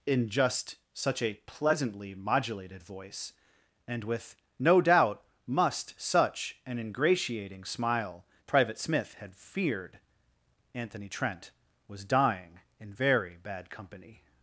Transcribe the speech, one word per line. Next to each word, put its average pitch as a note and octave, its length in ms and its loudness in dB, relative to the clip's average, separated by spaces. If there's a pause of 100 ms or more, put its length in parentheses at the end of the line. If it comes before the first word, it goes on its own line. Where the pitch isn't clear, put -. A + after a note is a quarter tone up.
In B2 240 2
just B2+ 480 0 (160)
such - 280 -2
a A2 240 -2
pleasantly A2 680 -2
modulated G2 680 -2
voice, F#2+ 500 -12 (540)
and A#2+ 160 -6
with A2+ 320 -4 (240)
no F3 220 8
doubt D3 400 6 (260)
must D#3 500 0
such - 680 0
an B2 140 -8
ingratiating A2 880 -2
smile A2+ 600 -2 (220)
Private B2 320 4
Smith D3 400 -2
had F#2+ 160 -16
feared A2+ 640 -6 (760)
Anthony A2 340 -8
Trent G2 440 -6 (360)
was G2+ 160 -14
dying F#2+ 560 0 (200)
in G2 140 -16
very G#2 520 0
bad F#2 280 -10
company. G2 520 -16 (200)